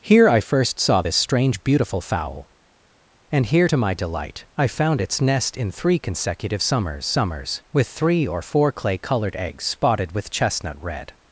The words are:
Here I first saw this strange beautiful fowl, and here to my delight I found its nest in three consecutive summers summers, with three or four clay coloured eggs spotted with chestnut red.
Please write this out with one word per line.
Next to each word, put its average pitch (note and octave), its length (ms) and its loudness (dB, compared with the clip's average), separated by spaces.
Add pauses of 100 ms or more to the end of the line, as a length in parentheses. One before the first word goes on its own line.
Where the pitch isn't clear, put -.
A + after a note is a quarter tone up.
Here A3+ 240 8
I A#2+ 120 6
first - 400 0
saw G2 240 2
this E2+ 160 -2
strange B2+ 480 0
beautiful C3 360 2
fowl, D2 480 -6 (840)
and C#3 120 2
here E3 220 4
to D#3+ 140 2
my G2+ 160 0
delight - 500 -6 (140)
I C#3+ 80 2
found D3+ 340 0
its - 180 -4
nest C3+ 380 0
in G#2+ 160 -4
three F3 260 0
consecutive F#2+ 640 -4
summers E2+ 460 -2
summers, E2 560 -4 (100)
with C#3 140 2
three E3 400 0
or E2+ 160 -4
four D3 300 2
clay F#2+ 260 -2
coloured G#2+ 380 -2
eggs D#2 260 -8
spotted G2 540 0
with - 160 -6
chestnut D#2+ 500 -4
red. D#2 300 -10 (200)